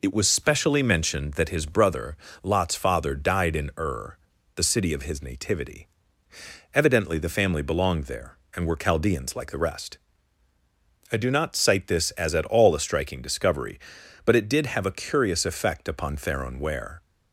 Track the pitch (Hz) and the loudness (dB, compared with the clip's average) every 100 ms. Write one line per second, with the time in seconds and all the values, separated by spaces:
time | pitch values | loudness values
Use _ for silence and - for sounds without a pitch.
0 | 101 104 110 - - 147 160 143 127 85 | 0 2 2 2 2 2 2 2 4 2
1 | 80 71 73 71 80 82 73 - 101 73 | 2 -2 -4 -2 -2 -2 -2 4 4 2
2 | 58 78 - - 95 101 90 - 95 87 | -8 -12 -18 -10 0 0 0 0 2 2
3 | 73 69 76 95 87 80 71 - 78 58 | 0 -2 0 2 0 -2 -6 -6 -6 -6
4 | 50 - _ _ _ - - 117 92 71 | -10 -18 _ _ _ -2 0 0 0 -2
5 | 73 78 71 62 - 92 - - - _ | -6 -8 -8 -12 -6 -4 -4 -12 -20 _
6 | _ _ _ - - - _ 135 151 120 | _ _ _ -20 -18 -20 _ 2 6 4
7 | 92 80 80 - 98 80 71 82 92 85 | 2 -2 -2 0 0 0 0 0 2 0
8 | 67 60 64 - _ - 85 80 - 82 | -2 -8 -12 -20 _ -4 -2 0 2 2
9 | 101 80 64 - - 71 80 - - - | 2 0 -4 -8 -8 -2 -4 -4 -14 -16
10 | _ _ _ _ _ _ _ _ _ _ | _ _ _ _ _ _ _ _ _ _
11 | _ 117 127 143 165 - - 98 - 85 | _ -2 2 0 0 2 2 2 2 0
12 | - - 82 82 - 113 107 76 - 76 | 0 -4 -2 0 2 6 8 6 -2 -2
13 | 71 67 65 - 95 73 53 50 - - | -4 -10 -8 0 0 0 -6 -12 -18 -20
14 | - - - 117 107 147 139 123 95 - | -20 -2 4 4 4 0 0 -2 -4 -6
15 | - 147 113 82 87 - 104 76 - 76 | -2 0 2 0 -2 -2 -2 -2 -8 -6
16 | 73 71 - 69 64 64 76 67 - 82 | -6 -4 -4 -4 -6 -6 -4 -4 -8 -14
17 | _ _ _ | _ _ _